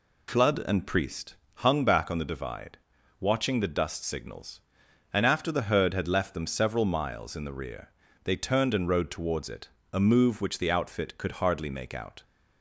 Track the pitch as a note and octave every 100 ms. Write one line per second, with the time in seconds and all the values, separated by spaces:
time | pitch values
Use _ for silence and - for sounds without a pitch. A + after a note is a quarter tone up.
0 | _ _ - A#2+ C3 C#3 - G2+ - F#2
1 | C2+ - - - _ - B2 D3 A2+ E2+
2 | - F2 D2 D2+ C2 G#1+ G#1+ - _ _
3 | _ _ F#2 A2+ - B2+ F#2+ D2+ D#2 -
4 | - C#2 B1 G1+ - - _ _ _ _
5 | _ G2+ A#2+ D3+ E3+ D3+ G2+ G#2 F#2 F2+
6 | E2+ F#2+ F#2+ F2 D#2+ - A2 A#2 G#2 D#2+
7 | D2 A1+ A1 D#2+ D2 C2+ B1+ G#1+ - _
8 | _ _ - F#2 - C3+ C3+ G#2 F2 F2
9 | E2+ - E2+ D#2+ C#2+ A1 - _ _ F#2+
10 | G2+ A#2+ B2 G#2+ G2 - E2+ F2 - -
11 | D#2 - F#2 - F#2 D#2+ D2+ C2+ B1 C2
12 | G1+ - _ _ _ _